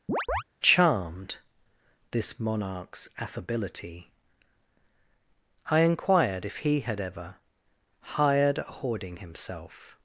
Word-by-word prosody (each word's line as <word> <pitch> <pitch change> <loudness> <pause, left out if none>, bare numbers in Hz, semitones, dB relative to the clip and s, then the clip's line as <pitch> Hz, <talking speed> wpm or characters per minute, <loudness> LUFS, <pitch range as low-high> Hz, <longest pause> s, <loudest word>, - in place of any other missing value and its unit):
Charmed 95 - +4 0.7
this 115 -3 -2
monarch's 105 -5 -5
affability, 90 -6 -2 1.6
I 155 +1 +5
inquired 165 - +3
if 105 - -7
he 150 -1 +1
had 110 -4 -4
ever 95 -2 -8 0.6
hired 140 -1 +2
a - - -2
hoarding 105 -9 -6
himself. 85 -3 -6
110 Hz, 85 wpm, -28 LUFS, 95-145 Hz, 1.6 s, I